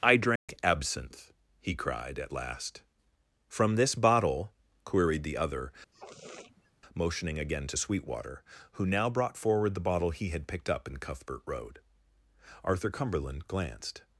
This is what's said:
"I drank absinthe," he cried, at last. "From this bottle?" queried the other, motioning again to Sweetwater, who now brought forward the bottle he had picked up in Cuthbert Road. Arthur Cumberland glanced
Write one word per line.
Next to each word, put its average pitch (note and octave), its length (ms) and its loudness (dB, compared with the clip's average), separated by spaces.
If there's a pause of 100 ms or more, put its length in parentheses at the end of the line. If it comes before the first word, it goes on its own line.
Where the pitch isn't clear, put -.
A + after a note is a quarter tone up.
"I B2 140 8
drank A#2 460 0
absinthe," C#2 680 -2 (280)
he F#2 160 -4
cried, B1+ 420 -6
at C#2 160 -8
last. B1 520 -8 (680)
"From A2 260 4
this B2 220 4
bottle?" G2+ 560 4 (320)
queried D#2+ 400 4
the D2 120 -4
other, C2 360 -4 (1200)
motioning E2+ 420 -2
again D2 300 -4
to - 100 -6
Sweetwater, C2 680 -4 (300)
who G2+ 120 -2
now G2+ 240 4
brought B2 260 0
forward G#2+ 380 2
the G2 80 -4
bottle F2 300 2
he F#2 180 -4
had D#2 180 -6
picked - 220 -6
up - 180 -2
in C2+ 100 -10
Cuthbert C2+ 480 -8
Road. A#1+ 340 -8 (840)
Arthur F#2+ 260 0
Cumberland D2 560 -4
glanced C#2+ 600 -6 (140)